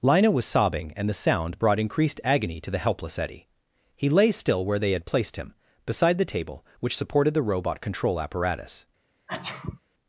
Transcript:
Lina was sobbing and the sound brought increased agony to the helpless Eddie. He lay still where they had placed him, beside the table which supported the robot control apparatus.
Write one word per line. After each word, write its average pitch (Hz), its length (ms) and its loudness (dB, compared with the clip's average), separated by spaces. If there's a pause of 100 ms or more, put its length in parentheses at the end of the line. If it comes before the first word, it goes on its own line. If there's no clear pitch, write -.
Lina 180 280 6
was 135 160 2
sobbing 85 480 2
and 104 120 -2
the 104 120 0
sound 82 400 0
brought 104 200 4
increased 147 440 0
agony 107 380 0
to 95 100 -8
the 92 80 -2
helpless 85 400 -2
Eddie. - 280 -6 (480)
He 139 140 -2
lay 202 220 4
still 95 340 0
where 104 140 0
they 101 140 2
had 87 120 -2
placed - 300 -2
him, 65 180 -10 (320)
beside 170 320 2
the 190 80 0
table 78 400 -8 (140)
which 123 160 -2
supported 143 380 2
the 151 100 0
robot 92 380 -2
control 95 400 -2
apparatus. 87 680 -4 (1200)